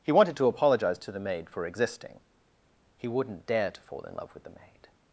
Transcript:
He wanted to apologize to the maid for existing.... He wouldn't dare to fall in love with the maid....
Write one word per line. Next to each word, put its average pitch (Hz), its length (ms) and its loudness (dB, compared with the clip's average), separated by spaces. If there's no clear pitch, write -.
He - 80 0
wanted 175 260 6
to 131 100 4
apologize 113 520 2
to - 120 -12
the 98 80 -8
maid 92 300 -6
for 87 160 -8
existing.... 98 540 -4
He 123 100 -10
wouldn't 113 400 -6
dare 107 240 -2
to - 100 -20
fall - 220 -14
in 50 120 -16
love - 180 -12
with - 120 -20
the - 80 -18
maid.... - 380 -20